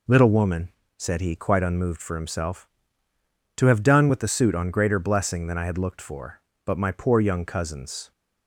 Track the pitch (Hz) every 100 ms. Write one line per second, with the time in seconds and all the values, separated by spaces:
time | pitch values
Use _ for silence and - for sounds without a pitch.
0 | - 127 120 107 101 82 87 _ _ _
1 | - 85 90 82 - 95 90 87 90 80
2 | - 82 80 - 82 92 _ _ _ _
3 | _ _ _ _ _ - 127 113 104 143
4 | 147 131 107 - 117 85 90 104 104 101
5 | 92 101 - 87 85 85 85 87 92 -
6 | - 69 64 - _ _ - 87 98 -
7 | 131 117 104 90 85 95 80 73 62 -
8 | - _ _ _